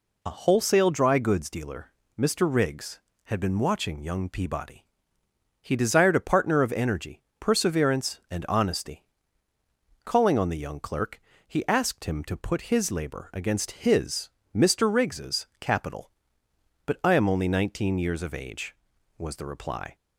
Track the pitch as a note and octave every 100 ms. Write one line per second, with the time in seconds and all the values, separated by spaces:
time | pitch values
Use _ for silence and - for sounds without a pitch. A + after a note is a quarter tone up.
0 | _ _ - - - G3+ - G3 F#3 C#3+
1 | C3 C#3 A2+ F#2+ D2+ E2+ D2 C2+ - _
2 | _ - C#3+ - F3 B2+ F2+ D2 - -
3 | _ _ - G#2 F#2+ G2 D3 G#3 - D2
4 | D2+ F#2 F#2 - F2 D2+ - - _ _
5 | _ _ _ _ _ _ - B2+ A#2+ D#3
6 | F#3 D#3 - F#3 - D3+ B2 A2 B2 F#2
7 | D#2 D#2 _ _ - A3 F#3+ D#3+ C#3 C3+
8 | - - _ F2 - G#2+ G2 - - C#2
9 | _ _ _ _ _ _ _ _ _ _
10 | - A#3+ A3 B2+ F2+ D#2+ C#2+ D2 - D#2
11 | G#2+ - _ _ _ D#3 - A3+ B3 -
12 | - D#3 - F2 - E3+ - A#3 G3 F2+
13 | D2+ - - F#2+ F2+ G#2 - - - -
14 | C2 - - _ _ G2 F#3 - A3 A3
15 | B3 - - - - _ - G#2+ E2 -
16 | - _ _ _ _ _ _ _ - C#3+
17 | F3+ E3+ G2+ F#2+ F#2 F#2 G2+ - G2 F#2
18 | F2 E2 E2 C#2 C2 G#1 - _ _ _
19 | _ _ E2 - C#2+ C#2 - A#1 G1+ _
20 | _